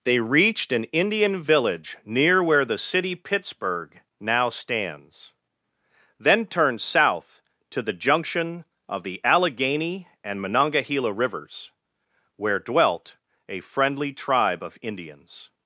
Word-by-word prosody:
They 125 Hz, 0 st, +3 dB
reached 150 Hz, -, +3 dB
an 115 Hz, -, 0 dB
Indian 195 Hz, -, 0 dB
village 145 Hz, -, +1 dB
near 145 Hz, -, +4 dB
where 150 Hz, -5 st, +4 dB
the -, -, -3 dB
city 185 Hz, 0 st, 0 dB
Pittsburgh 180 Hz, -, -5 dB, 0.2 s
now 120 Hz, +4 st, +1 dB
stands, 85 Hz, -12 st, -6 dB, 0.9 s
then 220 Hz, +2 st, +4 dB
turned 145 Hz, -, +1 dB
south -, -, +2 dB, 0.3 s
to -, -, -5 dB
the -, -, -3 dB
junction 165 Hz, -, -1 dB, 0.2 s
of 100 Hz, -2 st, -6 dB
the 95 Hz, 0 st, -9 dB
Allegheny 170 Hz, +2 st, +1 dB, 0.2 s
and 100 Hz, -1 st, -7 dB
Monongahela 140 Hz, +3 st, 0 dB
rivers 125 Hz, +5 st, -5 dB, 0.6 s
where -, -, -1 dB
dwelt -, -, 0 dB, 0.3 s
a 95 Hz, -, -8 dB
friendly 140 Hz, +7 st, -1 dB
tribe 135 Hz, -, 0 dB
of -, -, -13 dB
Indians. 85 Hz, -10 st, -12 dB
140 Hz, 120 wpm, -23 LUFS, 105-170 Hz, 0.9 s, near